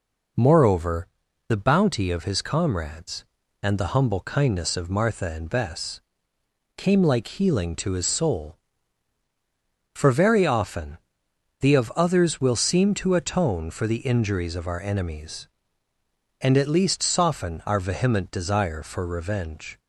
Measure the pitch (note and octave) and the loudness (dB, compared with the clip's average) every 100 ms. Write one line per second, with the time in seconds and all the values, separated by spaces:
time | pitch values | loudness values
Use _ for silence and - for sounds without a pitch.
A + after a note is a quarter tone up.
0 | _ _ _ - B2 E3 A#2+ F2+ E2+ E2+ | _ _ _ 2 6 8 6 4 0 -4
1 | - _ _ _ _ A2 B2+ D#3+ G#3 - | -6 _ _ _ _ 0 2 4 2 0
2 | F2+ F2 - F#2+ - D3+ F3 F2+ D2+ D#2 | -2 -2 -2 -6 -2 -2 0 -2 -6 -12
3 | - - _ _ _ _ G2+ G2+ F#2 C3 | -14 -14 _ _ _ _ -2 -2 0 0
4 | C3 F#2+ - - C#3+ F#2 D#2+ - E2+ G2 | 0 -2 -4 0 0 0 -4 -6 -4 -2
5 | A2+ - F2+ D#2+ D#2+ B2 G2+ - - - | -2 -2 -8 -8 -4 -4 -4 -8 -12 -14
6 | _ _ _ _ _ _ _ - F#3+ G3 | _ _ _ _ _ _ _ -4 2 4
7 | E3+ A#2+ - - G3 B2+ E2+ D#2+ G2+ F#2 | 4 2 -2 -2 0 2 -2 -4 -4 -2
8 | F2 - D#3+ F#2+ D2+ - _ _ _ _ | -2 0 0 -2 -6 -18 _ _ _ _
9 | _ _ _ _ _ _ _ _ _ - | _ _ _ _ _ _ _ _ _ 0
10 | C#3+ B2 G3+ A3+ E3+ A#2 G#2 - D2+ D#2 | 2 4 4 4 2 0 -2 -6 -12 -16
11 | _ _ _ _ _ _ C3+ C#3+ A#2 - | _ _ _ _ _ _ 4 4 2 0
12 | F3 F3+ E3+ - C3 A#2 - F3 G3 G3 | 2 4 2 2 0 0 2 2 2 2
13 | F#3 F3+ - F#3 D#3 F2 D#2+ - A2 A2+ | 0 0 0 0 0 0 -6 -4 -2 -2
14 | C3 A#2+ G#2 F#2+ F2 F2 E2+ F2 G2+ G2+ | 0 2 2 0 -2 -4 -6 -6 -2 -2
15 | F2 D2+ D#2 - - _ _ _ _ _ | -2 -8 -12 -16 -18 _ _ _ _ _
16 | _ _ _ _ C3 C3+ C#3+ D#3+ F#3+ - | _ _ _ _ 2 4 4 2 2 0
17 | - - E3+ C#3+ F2+ D#2+ - G#2 F#2 F#2 | -2 2 2 0 -6 -8 -2 -2 -2 0
18 | B2+ G#2+ F2 G2+ F2 G#2 F#2 D#2 - - | 2 0 -2 -6 -2 0 0 -4 -10 -8
19 | F2 E2+ E2 G#2 E2 D#2+ - - | -4 -4 -4 -4 -6 -10 -16 -18